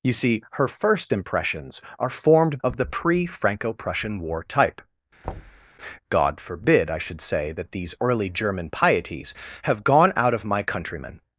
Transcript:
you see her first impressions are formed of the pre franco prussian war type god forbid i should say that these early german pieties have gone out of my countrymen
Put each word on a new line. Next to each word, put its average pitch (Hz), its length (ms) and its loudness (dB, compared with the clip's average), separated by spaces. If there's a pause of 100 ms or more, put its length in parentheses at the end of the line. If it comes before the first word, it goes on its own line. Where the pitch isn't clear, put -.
you 123 100 2
see 113 300 2 (100)
her 135 140 2
first 208 460 0
impressions 85 680 -2 (180)
are 127 100 -2
formed 156 540 4
of - 140 0
the 131 100 -2
pre 175 400 0
franco 110 460 -2
prussian 104 480 -4
war 80 240 -4
type - 360 2 (1300)
god 76 280 2
forbid 92 500 2
i 80 100 -4
should - 220 -8
say 76 300 0
that 85 220 -10
these 90 280 -6
early 117 280 2
german 92 420 -2
pieties 90 640 0 (280)
have 110 200 0
gone 156 320 6
out 120 180 2
of 107 120 -4
my 101 180 0
countrymen 82 600 -8 (160)